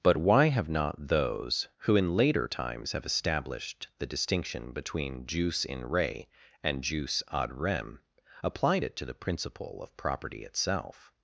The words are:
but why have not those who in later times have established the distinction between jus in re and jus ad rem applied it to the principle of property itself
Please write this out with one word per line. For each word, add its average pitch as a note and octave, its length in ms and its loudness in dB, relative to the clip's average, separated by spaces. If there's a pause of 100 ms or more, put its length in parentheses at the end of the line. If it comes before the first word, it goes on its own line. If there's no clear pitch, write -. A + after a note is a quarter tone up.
but F2 140 8
why G#2 300 6
have B2 200 2
not D2+ 400 0
those B1 600 0 (120)
who G#2+ 160 4
in F2+ 200 4
later G2 320 4
times A#1+ 460 -4
have D#2 120 -4
established C2+ 840 -2 (120)
the C#2+ 80 -2
distinction C#2+ 640 -2
between C2+ 560 -4
jus E2+ 360 0
in B1+ 220 -6
re C2 420 0 (360)
and C#2 200 0
jus D2 380 -2 (100)
ad B1+ 220 -2
rem C2 460 -4 (440)
applied E3+ 400 2
it - 140 -6
to - 100 -6
the B1+ 80 -8
principle - 680 -6
of - 140 -16
property A#1+ 480 -4
itself - 680 -4 (120)